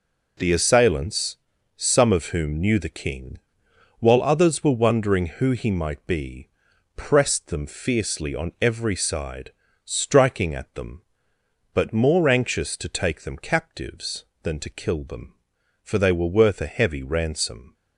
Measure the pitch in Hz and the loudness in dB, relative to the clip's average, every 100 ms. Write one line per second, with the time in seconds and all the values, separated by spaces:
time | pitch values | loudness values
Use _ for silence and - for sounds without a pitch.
0 | _ _ _ _ 90 85 - 123 120 73 | _ _ _ _ 0 2 4 6 6 2
1 | 85 - - - _ _ _ _ - - | -4 -6 -8 -10 _ _ _ _ 0 4
2 | 117 90 - 87 76 76 98 110 80 - | 4 2 0 -4 -4 -2 0 0 -2 -8
3 | 82 65 64 - _ _ _ _ _ _ | -8 -8 -12 -18 _ _ _ _ _ _
4 | 113 123 131 156 175 147 156 120 113 117 | 4 4 4 2 2 2 0 2 2 2
5 | 104 95 87 - 131 123 117 92 78 73 | 2 0 0 -2 -2 0 -2 -2 -2 -6
6 | - 85 65 64 - _ _ _ _ - | -4 -4 -4 -14 -20 _ _ _ _ -18
7 | - 147 139 - _ 78 73 - - 120 | 2 4 4 -2 _ -6 -6 -6 -2 -2
8 | 98 - 76 65 85 _ 120 113 113 90 | -2 -6 -6 -4 -6 _ -2 0 -4 -2
9 | - 80 69 65 - _ _ _ - - | -4 -4 -8 -12 -16 _ _ _ -10 -8
10 | - 143 127 - 87 69 - - 58 69 | 4 4 4 0 -4 -4 -10 -12 -14 -16
11 | _ _ _ _ _ _ _ 101 85 107 | _ _ _ _ _ _ _ -2 -2 2
12 | 127 180 151 127 120 - - - 87 - | 4 4 4 2 2 -4 -6 -8 -10 -4
13 | 90 80 - 67 - 165 - - 67 - | -4 -4 -10 -12 -4 -4 -4 -12 -12 -10
14 | - - _ _ - 78 - - - 82 | -12 -12 _ _ -8 -6 -10 -8 -4 -4
15 | 67 60 65 _ _ _ _ _ - 104 | -6 -14 -16 _ _ _ _ _ -6 0
16 | 95 87 85 98 110 92 76 - 107 71 | 2 2 2 4 4 4 -8 -2 -2 -2
17 | 65 80 80 78 - 55 - _ _ | -4 -2 -2 -4 -8 -8 -20 _ _